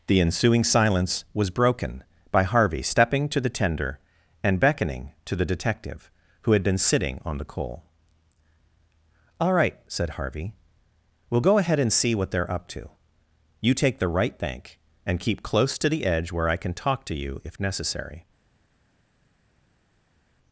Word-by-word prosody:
The 95 -2 +5
ensuing 115 +8 +4
silence 95 -7 +3
was 105 -3 0
broken 120 - 0 0.3
by 95 - +5
Harvey 105 -3 +2
stepping 135 +5 +3
to 145 -1 0
the 125 - 0
tender 75 - -2 0.4
and 95 -3 +2
beckoning 75 - +1
to - - -4
the - - 0
detective, - - -5 0.3
who 110 - +4
had 105 -3 +4
been 95 0 +1
sitting 65 -7 +2
on 75 -4 -5
the 75 - -8
coal. - - -8 1.6
"All 180 +3 +2
right," 170 -4 +3
said - - -4
Harvey. 90 +8 -8 0.8
"We'll 120 +10 +3
go 210 +1 +6
ahead 165 -6 +2
and 115 -7 +2
see 120 -2 +4
what 95 -3 -3
they're 90 -1 -1
up 90 -1 -5
to. - - -11 0.7
You 120 +4 +4
take 130 -3 +1
the 95 - +1
right 90 +2 -1
bank, - - -8 0.3
and 90 - -1
keep 90 - -3
close 135 - +1
to 155 - +2
the 160 +1 -2
edge 85 -2 -1
where 85 -1 -1
I 80 - +1
can 90 -1 -6
talk 135 +8 -2
to 80 - -6
you 70 -2 -7
if - - -14
necessary." 95 -5 -4
95 Hz, 160 wpm, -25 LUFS, 85-120 Hz, 1.6 s, go